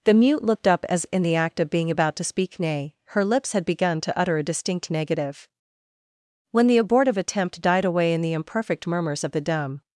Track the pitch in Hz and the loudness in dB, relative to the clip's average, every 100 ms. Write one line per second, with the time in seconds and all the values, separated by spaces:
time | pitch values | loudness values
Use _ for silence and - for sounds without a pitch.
0 | - 220 247 302 214 220 196 175 - 180 | 6 6 6 2 0 2 2 2 0 -4
1 | - 190 170 165 165 - 156 170 165 160 | -2 -2 0 0 0 -2 -2 0 0 0
2 | 156 - 175 - 185 - 165 147 147 _ | 0 -2 -6 -4 -6 -4 -4 -4 -8 _
3 | _ 208 202 254 - 202 170 170 180 160 | _ -2 0 0 0 -4 -2 0 0 0
4 | - - 180 156 151 160 - 180 - 160 | -4 -2 0 0 -2 -4 -4 -6 -4 -4
5 | 156 156 143 143 - _ _ _ _ _ | -2 -4 -4 -8 -20 _ _ _ _ _
6 | _ _ _ _ _ 226 240 240 196 240 | _ _ _ _ _ 2 4 4 4 2
7 | 262 196 175 208 180 - 175 185 190 175 | 4 0 -2 -2 -4 -2 0 2 2 2
8 | 170 165 165 160 156 220 220 165 175 170 | 2 0 0 -4 -4 -6 -4 -4 -2 -2
9 | 165 143 156 156 147 160 139 139 _ _ | -2 -4 -4 -4 -2 -4 -4 -8 _ _